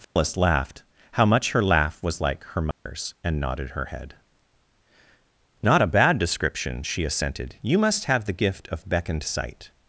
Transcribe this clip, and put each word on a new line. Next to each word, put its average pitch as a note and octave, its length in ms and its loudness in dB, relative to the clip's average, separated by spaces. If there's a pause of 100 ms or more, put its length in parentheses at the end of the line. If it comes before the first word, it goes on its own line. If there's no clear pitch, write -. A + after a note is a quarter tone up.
Phyllis - 340 0
laughed E2+ 460 0 (300)
how A2+ 160 4
much A2+ 240 2
her B2 100 2
laugh D#2+ 400 2
was E2+ 180 -2
like C#2+ 240 -2
her - 180 -4
mother's - 520 -6 (100)
and D#2+ 160 0
nodded C2+ 320 -4
her C#2 140 -6
head. B1+ 300 -12 (1500)
"Not C#3 220 4
a - 20 6
bad A#2+ 320 4
description," - 680 -2
she D#2+ 220 -4
assented; C#2 560 -4
"you A#2+ 180 0
must A2 280 0
have B2 180 0
the G#2 80 -4
gift F#2+ 380 -2
of - 180 -8
beckoned E2+ 360 -2
sight." - 480 -8 (160)